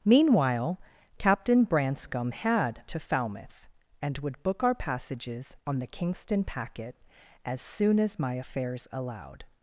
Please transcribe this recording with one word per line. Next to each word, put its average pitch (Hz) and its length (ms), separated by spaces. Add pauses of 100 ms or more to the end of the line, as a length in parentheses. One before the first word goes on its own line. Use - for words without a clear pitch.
Meanwhile, 180 760 (380)
Captain 240 460
Branscome 135 680
had, 170 580
to 160 100
Falmouth, - 680 (340)
and 143 180
would 139 240
book 190 200
our 247 120
passages 127 800 (100)
on 143 120
the 127 80
Kingston 190 580
packet 117 500 (500)
as 127 160
soon 208 380
as 214 200
my 127 160
affairs 127 560
allowed. 117 540 (180)